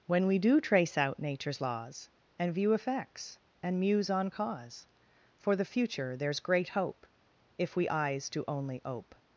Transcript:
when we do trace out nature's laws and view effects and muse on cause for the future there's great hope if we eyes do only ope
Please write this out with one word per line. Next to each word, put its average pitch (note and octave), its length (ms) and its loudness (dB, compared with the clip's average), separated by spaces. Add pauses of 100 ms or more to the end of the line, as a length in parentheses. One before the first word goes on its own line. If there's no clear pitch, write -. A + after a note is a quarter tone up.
when F3+ 200 4
we F#3+ 120 4
do A#3 200 6
trace F3+ 380 4
out C#3 220 0
nature's C#3+ 420 -4
laws A#2+ 480 -6 (300)
and F3 140 0
view G3+ 200 2
effects - 640 -4 (240)
and F3+ 180 0
muse G3 300 2
on F#3+ 200 0
cause F#3 580 -8 (480)
for G3+ 220 0
the F#3+ 80 0
future C#3 520 -2
there's D3 240 -2
great F3+ 300 2
hope - 360 -4 (520)
if - 180 -2
we F3+ 120 2
eyes C#3+ 420 -2
do D3+ 160 -4
only C#3 380 -4
ope B2 300 -8 (240)